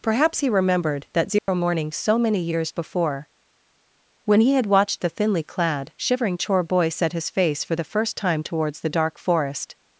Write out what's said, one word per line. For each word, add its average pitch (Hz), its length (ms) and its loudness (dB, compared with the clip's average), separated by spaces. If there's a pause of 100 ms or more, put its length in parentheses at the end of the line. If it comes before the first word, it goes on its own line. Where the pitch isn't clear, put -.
Perhaps 247 380 0
he 277 100 0
remembered 180 640 0
that - 180 0
zero 196 260 0
morning 170 360 -2
so 214 260 0
many 220 220 0
years 165 320 -2
before 160 580 -4 (960)
when 208 160 6
he 254 120 4
had 254 140 2
watched 196 340 2
the 175 80 0
thinly 202 340 0
clad, 151 540 -4
shivering 240 400 -2
chore 185 280 0
boy 170 240 2
set 165 240 -2
his 170 180 -6
face 165 320 0
for 165 140 -2
the 160 80 -4
first - 320 -2
time 160 260 0
towards 156 380 -4
the 156 100 -2
dark 160 300 -2
forest. 151 560 -2 (240)